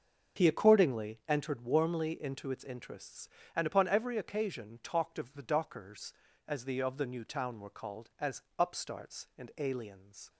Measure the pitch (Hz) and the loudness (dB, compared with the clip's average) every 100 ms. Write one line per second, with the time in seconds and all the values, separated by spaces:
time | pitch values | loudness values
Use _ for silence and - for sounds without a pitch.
0 | _ _ _ - 170 - 220 220 160 117 | _ _ _ 4 4 8 8 10 8 2
1 | 107 110 - 147 - 123 120 151 165 170 | -6 -8 0 0 0 -6 2 2 4 0
2 | 160 156 143 135 139 131 - 123 - - | -2 -4 -6 -6 -6 -6 -6 -10 -10 -14
3 | - - - - - - 160 196 190 202 | -14 -16 -18 -20 -6 -2 2 4 4 2
4 | 247 233 - 214 214 135 107 113 - 170 | 2 -4 -4 -2 -2 -4 -10 -12 -2 -2
5 | 156 - 127 139 120 151 156 113 95 104 | 0 -6 -8 -10 0 0 0 -12 -12 -14
6 | - _ _ _ - 143 127 131 131 135 | -16 _ _ _ -6 -6 -2 -2 -2 -2
7 | 127 127 110 143 127 117 101 - 107 101 | -4 -4 -6 -4 -4 -6 -12 -8 -8 -8
8 | 113 _ 147 - _ - 180 - - 101 | -14 _ -6 -6 _ 0 0 0 -6 -8
9 | - - - - 123 - 139 127 107 95 | -8 -14 -16 -14 -14 -4 -4 -2 -6 -14
10 | 95 98 - | -20 -20 -20